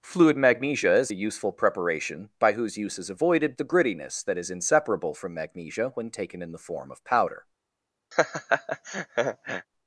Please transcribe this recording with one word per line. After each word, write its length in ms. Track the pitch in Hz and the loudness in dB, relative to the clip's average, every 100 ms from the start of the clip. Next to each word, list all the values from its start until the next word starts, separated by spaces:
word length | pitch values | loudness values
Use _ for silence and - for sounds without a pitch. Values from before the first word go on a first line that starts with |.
Fluid 340 | - 185 160 | -8 6 6
Magnesia 600 | 139 131 113 139 135 92 | 8 4 4 0 0 4
is 160 | 98 135 | 4 2
a 60 | |
useful 360 | 98 104 - 104 | -4 -4 -2 -6
preparation 800 | - 107 95 87 78 - 76 107 _ | 2 0 2 -2 -2 -6 -10 -14 _
by 140 | 110 | 2
whose 260 | 104 113 107 | 2 -4 -4
use 220 | 104 - | -8 -8
is 100 | 90 | -10
avoided 460 | 92 170 165 151 127 | -2 2 2 0 -2
the 80 | |
grittiness 600 | 143 175 135 82 67 - | 0 2 2 -2 -10 -8
that 140 | - 90 | -4 -4
is 120 | 87 | -4
inseparable 640 | 90 - 151 - 95 82 | -6 2 2 2 -2 -4
from 220 | 73 92 | -6 -10
magnesia 560 | 82 78 87 80 107 127 | -8 -10 -10 -10 -4 -4
when 160 | 127 113 | -4 -10
taken 300 | 110 92 90 | -8 -10 -8
in 120 | 85 | -12
the 60 | 82 | -12
form 340 | - 78 67 | -10 -10 -10
of 100 | 64 | -18
powder. 420 | - 120 92 - _ _ _ _ _ _ _ - 156 151 - - - - - 190 156 - 127 104 - 92 _ _ | 0 2 2 -2 _ _ _ _ _ _ _ 0 0 -2 0 -2 0 -10 -8 -10 -6 -2 -2 -4 -10 -10 _ _